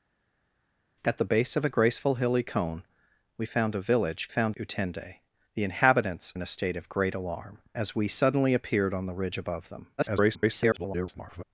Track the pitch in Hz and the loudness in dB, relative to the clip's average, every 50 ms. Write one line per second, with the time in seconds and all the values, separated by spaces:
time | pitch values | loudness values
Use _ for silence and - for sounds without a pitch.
0 | _ _ _ _ _ _ _ _ _ _ _ _ _ _ _ _ _ _ _ _ | _ _ _ _ _ _ _ _ _ _ _ _ _ _ _ _ _ _ _ _
1 | - 127 - - 110 98 113 110 123 - - 151 139 143 - 120 113 117 - - | -2 -2 0 0 0 4 4 2 4 2 0 0 0 0 2 4 4 4 4 2
2 | - 139 131 117 131 120 123 123 120 - - 113 90 82 80 82 - _ _ _ | 0 0 0 2 0 2 2 0 -2 0 -2 -2 -2 -2 -4 -6 -10 _ _ _
3 | _ _ _ _ _ _ _ - 113 - - 120 113 110 104 98 92 - 123 120 | _ _ _ _ _ _ _ -8 -8 -2 0 0 0 0 -2 -4 0 2 2 2
4 | 101 80 82 - - - - 127 113 110 104 - 104 - - - 98 92 85 82 | 2 0 -4 -6 -10 -4 -2 0 0 0 -2 -4 -8 -6 -4 -4 -4 -4 -4 -8
5 | - 92 92 _ _ _ _ _ _ _ _ 113 104 95 95 - 139 131 127 123 | -10 -12 -16 _ _ _ _ _ _ _ _ -4 -4 -4 0 4 6 6 6 6
6 | 98 98 85 - - - - 92 90 - - - 101 92 87 87 - _ - 98 | 2 0 -4 -4 -6 -6 -6 -6 -4 -4 -4 -2 -2 -2 -2 -4 -8 _ -2 0
7 | 95 95 95 95 92 90 82 - - 98 - - _ _ _ 123 107 - - 113 | 0 0 0 -4 -6 -6 -6 -8 -10 -14 -20 -20 _ _ _ -4 -4 -2 0 -2
8 | 104 101 - - 135 135 131 143 135 131 127 120 - - 117 104 98 95 95 92 | 0 2 2 4 4 4 4 2 2 2 2 0 0 0 0 2 2 2 0 -2
9 | 95 92 87 92 95 92 87 - 82 87 87 82 - - - - - - _ - | -4 -4 -4 -4 -4 -4 -4 -4 -6 -6 -6 -6 -8 -12 -16 -16 -16 -14 _ -4
10 | - 120 104 95 101 107 - - - 113 - - - 113 110 - 87 98 95 87 | -2 0 2 4 4 4 4 2 0 2 2 4 2 2 2 0 -4 -4 -4 -4
11 | 90 90 - - - - - - 90 _ | -4 -4 -6 -10 -14 -14 -12 -14 -12 _